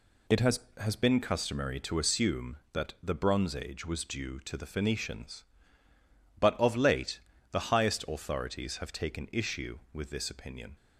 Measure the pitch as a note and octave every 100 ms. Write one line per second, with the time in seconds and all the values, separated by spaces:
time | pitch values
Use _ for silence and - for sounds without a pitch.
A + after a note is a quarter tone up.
0 | _ _ _ A2 B2 B2 - - G#2 -
1 | B2 B2+ - E2+ - C#2+ C2+ C2+ - E2
2 | D2+ - A2 C2 B1 - _ D#2+ - -
3 | E2+ D#2+ G2 G2 F#2 C#2 D2 C2+ E2 E2
4 | - C2+ C2 C2 - C#2+ - G2 G#2 A2
5 | - A1 - - _ _ _ _ _ _
6 | _ _ _ - - - A#2+ A#2 C#3 C2+
7 | C2 - _ _ _ - - A2+ A2 -
8 | - D#2 - C#2 B1+ - B1+ - D#2 -
9 | D#2+ D2+ C#2+ A#2 A2 - A#1+ A1+ - D2+
10 | D2 C#2 - - - B1+ A1+ C#2+ _